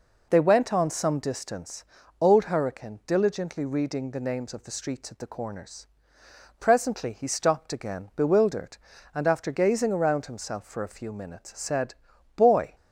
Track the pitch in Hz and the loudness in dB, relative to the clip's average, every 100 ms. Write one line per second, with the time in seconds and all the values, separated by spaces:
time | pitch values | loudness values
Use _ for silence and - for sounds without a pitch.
0 | _ _ _ 170 160 220 247 196 160 - | _ _ _ 4 6 4 4 0 0 0
1 | 160 147 139 123 - 95 82 - _ - | -2 0 -2 -6 -8 -10 -10 -16 _ -20
2 | - _ 175 214 202 170 135 - 113 107 | -20 _ 6 6 6 0 0 -4 -14 -14
3 | - 175 208 190 175 - 139 143 143 139 | -2 2 2 0 -8 -4 -2 -2 -2 -4
4 | 131 127 127 127 120 117 - - - 131 | -6 -6 -4 -4 -6 -12 -12 -10 -8 -8
5 | - - 120 - 110 98 78 - - _ | -12 -14 -12 -8 -8 -8 -14 -20 -20 _
6 | _ _ - - - _ - 240 - 220 | _ _ -20 -20 -20 _ 4 4 4 -6
7 | 123 110 - - 165 156 - 135 110 95 | -8 -8 -6 0 2 0 -4 -8 -6 -8
8 | 101 - 147 196 220 135 - - _ - | -8 -2 4 4 4 -2 -10 -20 _ -20
9 | - 151 151 160 - 139 185 226 226 185 | -10 -2 0 0 -2 0 0 2 -2 0
10 | 160 147 135 117 - 107 - 117 104 - | 0 0 -4 -14 -10 -10 -8 -8 -8 -8
11 | 113 104 92 85 - - - 143 127 - | -10 -10 -12 -14 -18 -14 -6 -4 -4 -8
12 | _ _ _ - 233 185 78 _ _ | _ _ _ 4 6 6 0 _ _